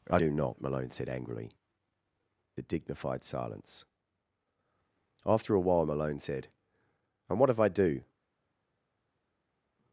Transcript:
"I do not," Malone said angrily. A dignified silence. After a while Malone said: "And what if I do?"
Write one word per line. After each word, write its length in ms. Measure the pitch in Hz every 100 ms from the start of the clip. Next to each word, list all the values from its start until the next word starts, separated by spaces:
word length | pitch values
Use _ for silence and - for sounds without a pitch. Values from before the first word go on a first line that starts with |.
| -
"I 100 | 87
do 140 | 78
not," 300 | 73 67 55
Malone 300 | 67 67 64
said 180 | - 62
angrily. 480 | 64 58 57 57 _ _ _ _ _ _ _ _ _ _ -
A 40 |
dignified 640 | - 82 - 71 69 65
silence. 600 | - 65 58 50 - - - _ _ _ _ _ _ _ _ _ _ _ _ _ -
After 280 | 110 -
a 60 | 101
while 260 | 90 87 78
Malone 340 | 76 76 71
said: 280 | - 67 - _ _ _ _ _ _ _ _
"And 100 | 101
what 100 | 135
if 100 | 113
I 80 | 107
do?" 360 | 92 92 67 - _ _ _ _ _ _ _ _ _ _ _ _ _ _ _ _ _ _